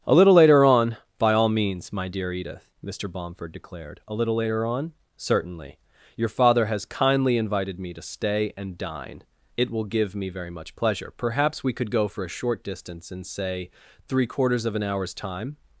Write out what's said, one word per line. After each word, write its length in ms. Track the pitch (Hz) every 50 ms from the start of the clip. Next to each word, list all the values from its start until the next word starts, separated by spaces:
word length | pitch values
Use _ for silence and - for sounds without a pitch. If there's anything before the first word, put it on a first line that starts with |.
| _
"A 80 | - 135
little 180 | 160 196 196 190
later 320 | 175 160 151 147 143 139
on, 320 | 135 131 120 117 117 113 - _ _ _ _
by 140 | 113 110 110
all 160 | 110 113 110
means, 440 | 110 110 107 98 95 90 - - -
my 140 | 98 92
dear 260 | 92 90 95 92 90 90
Edith," 300 | 90 87 85 85 - _ _ _ _
Mister 260 | - 98 95 - -
Bomford 440 | 95 87 92 87 87 87 - 87 82
declared. 500 | 80 - - - 92 85 78 76 76 - _
"A 80 | - 107
little 180 | 110 117 113 113
later 320 | 113 113 110 110 110 113
on, 280 | 117 120 131 151 165 - _ _ _ _
certainly. 600 | _ - - 117 98 80 90 90 82 76 69 - _ _ _ _ _ _ - _
Your 140 | - 113 110
father 360 | - - 127 120 120 120 113
has 200 | 107 110 101 -
kindly 520 | _ - - 135 135 135 135 131 131 123
invited 420 | 117 110 104 104 98 98 95 90 87
me 140 | 92 87 85
to 80 | 85
stay 500 | - - - _ - 104 104 107 107 101 -
and 220 | 98 101 98 90 -
dine. 440 | 98 85 78 73 65 - 71 90 - _ _ _ _ _ _
It 120 | - 127 -
will 140 | 110 113 110
give 320 | 101 101 110 107 98 90
me 140 | 101 98 95
very 200 | 85 92 87 87
much 260 | 87 85 80 - -
pleasure. 380 | - 117 110 101 - - - _
Perhaps 460 | - - 117 113 139 147 151 147 - -
we 80 | 135
could 200 | 120 - 123 107
go 160 | 110 113 104
for 180 | 101 - - 95
a 100 | 87 -
short 280 | - - 120 117 98 _
distance 480 | 101 92 - - - 87 82 - -
in 120 | 92 92 92
say 460 | - - - 95 92 92 92 90 - _ - - - - - _
three 180 | - 131 131 127
quarters 400 | 117 - - 131 127 123 120 110
of 100 | 117 101
an 60 | 104
hour's 320 | 107 101 101 98 92 90 -
time?" 440 | - - 95 90 90 107 139 151 _ _ _ _ _